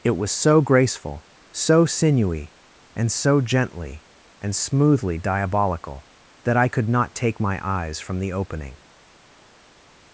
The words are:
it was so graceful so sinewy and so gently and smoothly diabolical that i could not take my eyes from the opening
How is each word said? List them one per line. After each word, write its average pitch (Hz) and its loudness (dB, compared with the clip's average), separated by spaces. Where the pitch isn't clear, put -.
it 117 0
was 98 -4
so 156 4
graceful 127 0
so 165 4
sinewy 104 0
and 113 -2
so 143 2
gently 87 -4
and 101 -4
smoothly 139 2
diabolical 95 -2
that 120 2
i 123 2
could 113 -2
not 123 -2
take 113 -4
my 98 -2
eyes 87 -4
from 92 -8
the 95 -4
opening 78 -8